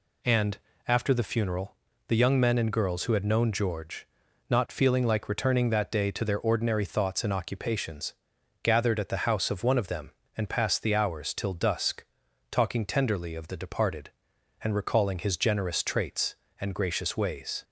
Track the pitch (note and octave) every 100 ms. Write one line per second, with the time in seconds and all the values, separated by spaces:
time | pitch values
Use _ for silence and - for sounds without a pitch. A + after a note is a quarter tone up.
0 | _ _ B2 A2+ G#2 - _ _ - A#2+
1 | - A#2+ A2+ A#2 G2 F2+ F#2+ _ _ _
2 | - A2+ B2 C3+ B2 A#2+ A2+ A2 G2 F2+
3 | - G#2+ G2+ A2 A#2+ G2+ G2 E2 D#2+ -
4 | - _ _ _ _ A#2+ B2 - C3 B2+
5 | B2 A2 - G#2 C3 B2+ A#2+ A2 G2+ G#2+
6 | G2+ - G#2 G2+ A2+ A2+ A#2 A2 G#2 -
7 | F#2+ - G#2+ F#2+ - F#2+ - A2 - D2+
8 | - _ _ _ _ _ - A2+ A#2 G#2+
9 | G2 F#2+ - G#2 - F#2+ A#2+ C3 G2 E2
10 | D2 _ _ - G#2+ - A2 - A2 G#2
11 | G#2 D#2+ D2 - G2+ F2+ A2 F2+ - -
12 | - _ _ _ _ - A2+ A#2 G#2 C#3+
13 | C3 G2 E2+ D#2+ E2 F2 F2+ - G#2 E2
14 | - _ _ _ _ _ A2 G2+ - A#2
15 | G2+ F#2 G#2 F#2 A#2 G#2 F#2 - - A#2
16 | D#2+ - - - _ _ G2+ F2+ F#2 -
17 | F2 - G2+ D2 - - -